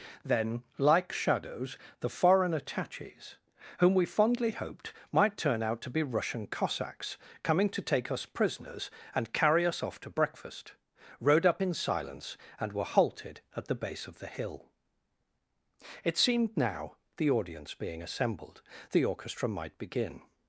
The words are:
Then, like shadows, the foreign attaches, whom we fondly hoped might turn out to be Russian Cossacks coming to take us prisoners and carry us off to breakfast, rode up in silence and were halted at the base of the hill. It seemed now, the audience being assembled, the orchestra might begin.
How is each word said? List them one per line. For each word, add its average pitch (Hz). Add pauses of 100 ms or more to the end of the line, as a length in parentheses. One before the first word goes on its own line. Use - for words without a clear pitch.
(240)
Then, 117 (140)
like 151
shadows, 123 (220)
the 120
foreign 180
attaches, - (440)
whom 185
we 180
fondly 233
hoped - (180)
might 208
turn 117
out 113
to 135
be 156
Russian 113
Cossacks - (260)
coming 185
to -
take 131
us -
prisoners - (240)
and 117
carry 170
us -
off 98
to 120
breakfast, - (460)
rode 151
up 180
in 185
silence 73 (220)
and 104
were 101
halted - (140)
at -
the 131
base 98
of 90
the 95
hill. 95 (1300)
It 170
seemed 233
now, 87 (200)
the 151
audience 85
being 85
assembled, 101 (300)
the 156
orchestra 113
might 82
begin. 104 (260)